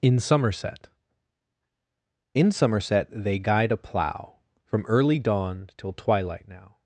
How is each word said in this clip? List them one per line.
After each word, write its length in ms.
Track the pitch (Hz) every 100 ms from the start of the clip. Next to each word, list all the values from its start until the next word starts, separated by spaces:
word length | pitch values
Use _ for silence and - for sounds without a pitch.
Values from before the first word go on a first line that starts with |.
In 160 | 131 123
Somerset 680 | - 151 120 - 101 - - _ _ _ _ _ _ _ _ _ _ _ _ _ _
In 180 | 131 196
Somerset 560 | 196 127 107 - 104 -
they 260 | 113 101 98
guide 340 | 101 107 113
a 60 | 110
plough 600 | - 98 76 - - _ _ _
From 180 | _ 110 104
early 320 | 117 143 151
dawn 500 | 117 101 92 92 95 -
till 160 | 95
twilight 540 | - - 101 90 82 -
now. 300 | 92 98 _